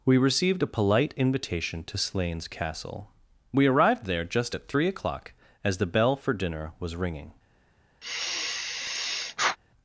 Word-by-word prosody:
We 130 Hz, 0 st, +6 dB
received 135 Hz, +9 st, +4 dB
a -, -, +2 dB
polite 110 Hz, +8 st, +3 dB
invitation 130 Hz, -, -1 dB
to 100 Hz, -, -9 dB
Slains 85 Hz, -4 st, -2 dB
castle. 80 Hz, -3 st, -8 dB, 0.4 s
We 140 Hz, +1 st, +6 dB
arrived 160 Hz, -, +5 dB
there 85 Hz, -2 st, -1 dB
just 120 Hz, +7 st, -1 dB
at -, -, -7 dB
three 145 Hz, +5 st, +2 dB
o'clock, 195 Hz, -, -5 dB, 0.3 s
as 100 Hz, -2 st, 0 dB
the 105 Hz, -, +1 dB
bell 115 Hz, +9 st, +3 dB
for 135 Hz, -1 st, -1 dB
dinner 80 Hz, -5 st, -5 dB
was 85 Hz, -1 st, -6 dB
ringing. 80 Hz, -5 st, -6 dB
105 Hz, 135 wpm, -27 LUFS, 85-135 Hz, 0.4 s, We